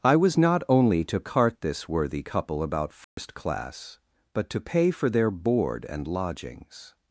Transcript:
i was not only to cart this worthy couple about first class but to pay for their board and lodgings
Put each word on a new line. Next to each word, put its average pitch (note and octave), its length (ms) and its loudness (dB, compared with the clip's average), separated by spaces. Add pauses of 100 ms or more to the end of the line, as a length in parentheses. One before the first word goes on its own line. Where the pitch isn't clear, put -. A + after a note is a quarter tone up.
i C3+ 120 6
was E3+ 200 4
not E3+ 320 4
only A#2 380 4
to F#2+ 140 -2
cart A#2+ 420 0
this - 260 -4
worthy D2 360 -2
couple D#2 420 -4
about D#2 300 -2
first - 420 -16
class - 640 -8 (340)
but G#2+ 180 -4
to - 100 -4
pay F3 300 0
for D3 180 -2
their A2+ 200 2
board F2 600 0
and D2 180 -6
lodgings D2+ 880 -8 (180)